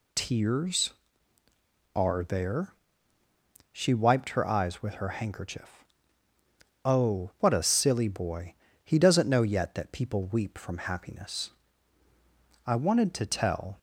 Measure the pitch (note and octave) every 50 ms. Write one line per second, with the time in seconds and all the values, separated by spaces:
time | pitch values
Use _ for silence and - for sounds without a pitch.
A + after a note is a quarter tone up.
0 | _ _ _ - - - B2+ A2+ G#2 G#2+ A#2+ C#3 E3 F#3 F3+ - - - - _
1 | _ _ _ _ _ _ _ _ _ _ _ _ _ _ _ _ _ _ _ G#2
2 | F#2 F#2 F2+ F2+ F2 - G2 F#2+ F#2 F#2 G#2+ D3+ G3 - _ _ _ _ _ _
3 | _ _ _ _ _ _ _ _ _ _ _ - _ _ _ - - - B2+ A2
4 | A2 A#2 B2+ C3+ - - - B2 - - G#2+ G#2 F#2 F2 F2 - - G#2 - -
5 | G2+ F#2+ - - A2+ G#2+ F#2+ - G2 - - - - - - - _ _ _ _
6 | _ _ _ _ _ _ _ _ _ _ _ _ - _ _ _ _ C3 C3 C3
7 | B2 A2+ G#2 F#2 F2+ F#2+ _ _ - F#3+ B2+ F2 - - - - - C#3+ B2+ A#2+
8 | A#2 G#2+ F#2 - F2+ E2+ E2 E2+ F#2 F2 - _ _ _ _ _ _ - D#3+ D#3
9 | E3 F#3 F3 E3+ C3 A#2+ C3+ B2 A#2 G#2 G2+ F#2+ E2+ - _ - D2 - - -
10 | B2 - - G2+ F#2+ F#2 G#2 A#2 G#2 F#2 _ - - - F2 F2 - - F2+ F2
11 | - - - - G2 - - - - - _ _ _ _ _ _ _ _ _ _
12 | _ _ _ _ _ _ _ _ _ _ _ _ _ B2 A#2+ A#2 C#3 F#3 A3 A#3+
13 | A3+ F3 - - A2+ - - - - G2+ E2 - - F#2+ G2 -